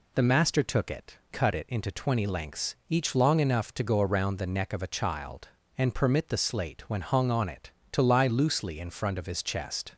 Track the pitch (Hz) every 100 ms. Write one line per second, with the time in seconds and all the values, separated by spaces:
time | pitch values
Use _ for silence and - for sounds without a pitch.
0 | _ - 123 135 160 - - 117 - 60
1 | - - _ - 120 85 - 117 104 -
2 | - 120 101 90 76 - - - _ 160
3 | - 127 131 160 139 120 - - 110 104
4 | 101 98 98 95 92 95 95 95 92 -
5 | 101 76 139 127 - _ _ - 131 -
6 | 131 135 - 113 - 113 82 - - 104
7 | - 131 127 117 104 - - _ _ -
8 | 127 123 135 117 151 - 95 78 87 -
9 | 104 92 87 87 - 92 - - -